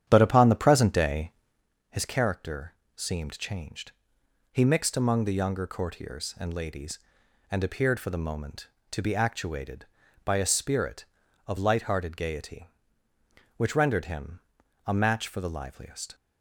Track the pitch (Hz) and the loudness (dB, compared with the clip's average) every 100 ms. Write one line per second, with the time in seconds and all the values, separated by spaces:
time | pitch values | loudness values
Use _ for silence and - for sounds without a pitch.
0 | _ 110 107 127 123 110 - 143 107 90 | _ 6 8 8 8 8 6 6 6 4
1 | 76 76 85 _ _ _ _ _ _ - | 0 -2 -6 _ _ _ _ _ _ -8
2 | - - 113 87 - 73 80 _ _ - | -4 0 -2 -2 -8 -10 -10 _ _ -12
3 | - 87 78 - - 98 76 - - _ | -6 -4 -6 -10 -8 -8 -10 -14 -18 _
4 | _ _ _ _ _ - 127 160 - - | _ _ _ _ _ 2 4 4 0 0
5 | 123 117 104 95 95 92 90 - 87 - | 2 2 0 0 -2 -2 -6 -4 -6 -6
6 | - 65 - - 90 85 80 71 73 - | -12 -10 -10 -8 -8 -6 -8 -10 -12 -14
7 | _ _ _ _ _ 98 92 - 131 127 | _ _ _ _ _ -4 -4 0 0 0
8 | - 87 80 76 73 - - _ _ - | -4 -4 -4 -6 -8 -14 -20 _ _ -4
9 | 104 101 113 - 87 73 67 65 - _ | -2 0 0 -2 -8 -8 -10 -14 -18 _
10 | _ _ - 98 92 - - 135 73 - | _ _ -2 0 0 -2 0 -2 -2 -8
11 | - _ _ _ - 92 101 113 - 98 | -20 _ _ _ -8 0 2 2 2 -2
12 | 87 80 82 76 - 82 - _ _ _ | -2 -6 -6 -6 -10 -18 -20 _ _ _
13 | _ _ _ _ _ _ 117 151 151 101 | _ _ _ _ _ _ 0 2 2 0
14 | 85 78 71 85 _ _ _ _ - 101 | -4 -8 -10 -16 _ _ _ _ -2 2
15 | 110 113 - 101 90 78 65 - - - | 2 0 -4 -6 -6 -6 -12 -14 -18 -14
16 | - - _ _ | -16 -16 _ _